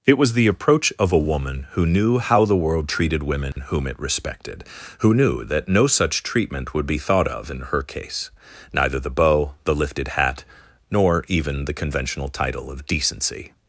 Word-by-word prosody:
It 135 +1 +8
was 140 -4 +3
the 120 -1 +4
approach 150 - +3
of 95 -2 +1
a 75 - +4
woman 70 -2 -4
who 90 - 0
knew 110 +9 +3
how 110 -2 +4
the 100 -2 +3
world 80 -3 0
treated 80 -1 0
women 70 -1 -5
whom 70 -3 -3
it 65 - -7
respected; - - -5 0.4
who 110 0 +5
knew 135 0 +2
that - - -3
no 105 +9 +5
such - - +3
treatment 65 -2 -3
would 75 -2 -2
be 75 +1 -1
thought 75 - +2
of - - -9
in 65 -2 -8
her 65 - -2
case: - - -7 0.4
neither 70 0 +1
the 65 - -6
bow, 75 +1 +2
the 75 - +2
lifted 75 - -4
hat, - - 0 0.4
nor 95 -4 +2
even 75 -6 -2
the - - -4
conventional 70 -1 -4
title - - -5
of 70 +4 -13
decency. 75 -6 -1
80 Hz, 190 wpm, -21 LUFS, 70-100 Hz, 0.4 s, It